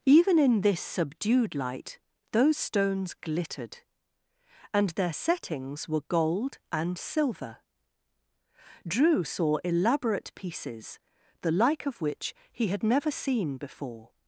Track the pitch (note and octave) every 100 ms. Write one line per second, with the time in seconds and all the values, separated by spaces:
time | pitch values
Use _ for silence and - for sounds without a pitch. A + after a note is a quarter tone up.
0 | - D4+ F4 E4 C#4 A3 G3+ F3+ - -
1 | D3+ - G3+ B3+ A3 D3 B2+ B2+ - -
2 | _ _ _ G#3+ C#4+ D4+ - G#3 G3 F#3+
3 | F#3 - - D#3 E3+ - A#2 - _ _
4 | _ _ _ _ _ - - G#3 G3+ -
5 | F3+ - - F4 - C#3+ C3 C#3+ - D#3
6 | - E3+ D#3+ F3+ C4 - _ D#3 E3 F3+
7 | - D#4 C#4+ G3 A#2+ A2 _ _ _ _
8 | _ _ _ _ _ _ - - E3+ G3+
9 | D#4+ C#4 E3 - D#3+ D3+ F3 E3+ G3 C#4+
10 | A#3 G3+ - - F3+ - C3+ A2+ - -
11 | _ _ _ _ E3+ E3+ B3 D#4 C#4+ -
12 | D3+ C#3+ - - _ - G#3+ F#3+ G#3+ C4
13 | D4+ - - B3 D#3+ C3+ C#3 - C3+ A2+
14 | A2 _